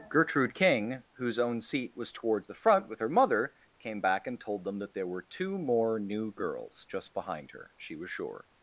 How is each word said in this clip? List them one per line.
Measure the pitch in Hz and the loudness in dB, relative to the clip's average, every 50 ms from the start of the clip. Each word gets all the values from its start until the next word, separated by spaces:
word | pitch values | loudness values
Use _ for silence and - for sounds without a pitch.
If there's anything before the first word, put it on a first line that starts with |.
| - - | -12 2
Gertrude | - 151 160 - - 147 131 110 - | 4 4 4 4 4 2 2 2 2
King, | - 190 180 147 113 104 113 131 127 - _ _ | 4 6 6 6 4 2 -2 -4 -8 -10 _ _
whose | - 127 120 110 117 | -4 -2 -2 2 2
own | 120 120 120 117 | 2 2 0 -4
seat | 110 - - 139 123 - _ | -4 -2 -4 -4 -4 -4 _
was | 120 117 - | -8 -8 -8
towards | - - - 113 110 101 90 | -8 -4 0 0 0 0 0
the | - 98 | -8 -16
front | - - 226 208 190 - 107 | 2 6 6 6 6 4 -4
with | 110 - | -4 -2
her | - 123 | -2 2
mother, | 160 233 269 208 120 104 123 143 _ _ _ _ _ _ | 6 6 6 6 4 2 2 -2 _ _ _ _ _ _
came | - 113 107 101 | -10 -8 -6 0
back | 90 92 95 98 - | 2 2 2 2 -2
and | 131 123 110 | -6 -8 -8
told | - 110 104 98 90 | -4 -4 -4 -4 -2
them | 98 101 101 | -4 -4 -4
that | 101 98 _ | -6 -6 _
there | 98 95 | -4 -4
were | 90 90 92 | -4 -4 -6
two | - _ - - 185 190 196 | -8 _ -6 -6 -4 -4 -4
more | 190 165 131 120 113 113 113 110 110 | -4 0 2 2 2 2 2 0 0
new | 104 98 104 107 110 110 | -2 -4 -4 -4 -4 -6
girls | 98 - 98 82 69 60 57 - - - - | -6 -4 -4 -4 -4 -6 -10 -12 -14 -16 -14
just | _ - 95 - - _ | _ -8 -8 -8 -6 _
behind | 101 92 95 85 78 69 65 | -8 -6 -4 -6 -8 -8 -14
her | - - 50 - _ | -18 -18 -20 -20 _
she | _ - - 82 | _ -12 -12 -10
was | 76 87 95 | -10 -8 -8
sure. | - - 87 64 50 - - _ _ _ | -6 -6 -6 -6 -6 -10 -16 _ _ _